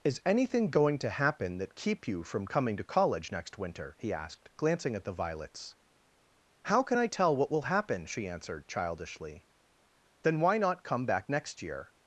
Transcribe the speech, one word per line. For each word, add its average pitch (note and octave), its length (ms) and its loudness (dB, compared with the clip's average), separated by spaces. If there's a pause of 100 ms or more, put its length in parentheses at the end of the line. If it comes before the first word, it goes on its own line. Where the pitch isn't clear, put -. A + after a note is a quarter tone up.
"Is C3+ 220 0
anything A3+ 460 2
going D3 280 6
to A#2 120 -2
happen G2 480 0
that - 160 -6
keep - 320 -4
you F2+ 160 -2
from G2 240 -4
coming B2 300 0
to F2+ 60 -6
college B2 480 2
next F#2 280 -8
winter?" F2 400 -8
he A2 120 -4
asked, D#2+ 460 -8
glancing D#3 380 0
at F#2+ 80 -6
the G2+ 100 -6
violets. E2 640 -6 (920)
"How A3 160 4
can B3+ 160 0
I A#3+ 100 4
tell F3 320 4
what C3+ 140 2
will D3+ 120 2
happen?" C3 440 -2
she G#2 220 -6
answered E2+ 400 -8
childishly. E2 800 -6 (760)
"Then, D#3+ 180 2
why F#3 180 4
not F#3 260 0
come B2+ 200 0
back G2+ 240 2
next C#3+ 340 -2
year?" C#2+ 300 -8 (160)